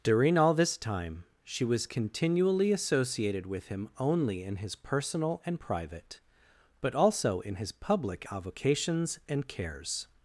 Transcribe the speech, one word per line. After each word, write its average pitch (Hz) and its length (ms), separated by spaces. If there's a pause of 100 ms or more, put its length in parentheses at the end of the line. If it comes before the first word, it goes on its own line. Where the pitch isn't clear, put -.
During 123 320
all 160 200
this 165 220
time 87 480 (180)
she - 200
was 117 220
continually 180 880
associated 123 760
with 95 220
him 101 300
only 131 460
in 98 140
his 101 160
personal 156 680
and 175 160
private, 85 640 (600)
but 123 140
also 135 460
in 98 160
his 98 160
public 151 580
avocations 143 960
and 143 200
cares. 76 600 (160)